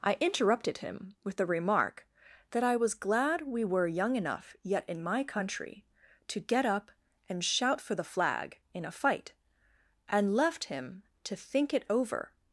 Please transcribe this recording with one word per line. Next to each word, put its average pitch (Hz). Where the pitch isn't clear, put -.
I 202
interrupted 247
him -
with 196
the 185
remark 170
that 233
I 247
was 233
glad 277
we 233
were 185
young 185
enough 156
yet 190
in 165
my 202
country -
to -
get 247
up 202
and 180
shout -
for -
the 165
flag -
in 175
a 147
fight, -
and 202
left 320
him 139
to 202
think 285
it -
over. 233